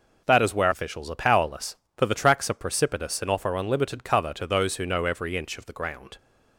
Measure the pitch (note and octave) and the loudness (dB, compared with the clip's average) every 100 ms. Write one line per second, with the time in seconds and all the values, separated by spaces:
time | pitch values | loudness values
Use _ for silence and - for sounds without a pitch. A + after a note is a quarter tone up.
0 | _ _ - B2+ G#2+ G2+ F#2 F#2 D#2+ E2 | _ _ 4 4 4 2 2 2 -6 -8
1 | D2+ E2 B2 A2 D#2 C2+ - - _ - | -10 -2 4 4 4 -4 -12 -14 _ -2
2 | A2+ G#2+ C#3+ C3+ - A#2 F2+ - - D#2 | 0 4 4 4 0 -4 -4 0 0 -2
3 | D#2+ - F#2 G2 G2 F2+ G2+ C3+ C#3 - | -6 -4 0 0 0 -2 -2 -2 -2 -4
4 | - A#2+ D#2 D2 F2 F#2+ F#2+ - F2+ F2+ | 0 0 0 -8 -2 0 0 -2 -2 0
5 | F2 F2 E2+ F2+ D#2 - - - E2 C#2+ | 0 -2 -4 -6 -6 -12 -14 -8 -8 -8
6 | - - _ _ _ | -18 -20 _ _ _